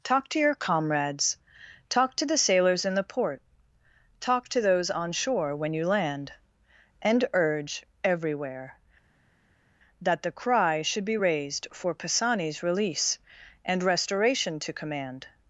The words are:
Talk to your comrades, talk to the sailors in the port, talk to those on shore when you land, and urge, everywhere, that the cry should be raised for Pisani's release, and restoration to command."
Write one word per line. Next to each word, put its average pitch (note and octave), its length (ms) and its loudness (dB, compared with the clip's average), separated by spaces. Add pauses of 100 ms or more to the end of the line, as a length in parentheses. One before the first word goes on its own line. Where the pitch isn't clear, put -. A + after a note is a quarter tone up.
Talk C4 260 0
to D#4+ 100 -2
your D4 160 4
comrades, D3+ 800 0 (500)
talk B3+ 280 2
to D#4 100 -2
the D4+ 120 0
sailors F#3 480 4
in F#3+ 100 -2
the G3 80 0
port, F3 360 -4 (800)
talk B3 300 0
to B3 120 0
those F3+ 280 4
on E3+ 220 -2
shore E3+ 440 0
when D3+ 200 -2
you D#3+ 100 0
land, D3+ 460 0 (720)
and A#3 200 4 (100)
urge, D3+ 500 0 (200)
everywhere, D3 760 -2 (1200)
that F3 220 0
the E3+ 100 -4
cry F3 500 2
should G3+ 220 -4
be A3 120 -2
raised D#3 560 -2
for F3 220 -4
Pisani's F3+ 720 -2
release, F3 560 -2 (440)
and F#3 200 -2
restoration F#3+ 760 0
to D#3 120 -8
command." C3+ 540 -8 (240)